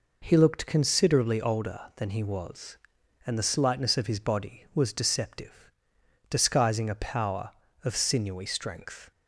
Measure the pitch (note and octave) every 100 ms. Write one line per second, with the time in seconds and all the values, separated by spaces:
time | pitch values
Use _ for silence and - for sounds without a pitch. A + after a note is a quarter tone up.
0 | _ _ - E3 D#3+ - - D#3 C#3 -
1 | F3+ D3 A#2 A2 A#2 A2 G#2+ F#2 - -
2 | G#2+ G#2+ G#2 G2 E2+ - - - _ _
3 | _ _ - A2+ - - C3 B2+ C3 -
4 | A#2 G#2 - G#2 G2+ - - D#3 C3+ -
5 | A#2 - A2 - - - - _ _ _
6 | _ _ _ - - C#3+ A2+ A2 A2 G#2
7 | - A#2+ G#2 F#2+ - _ _ _ C3 -
8 | - C3 G#2 F#2 G2 - - E2+ - -
9 | - _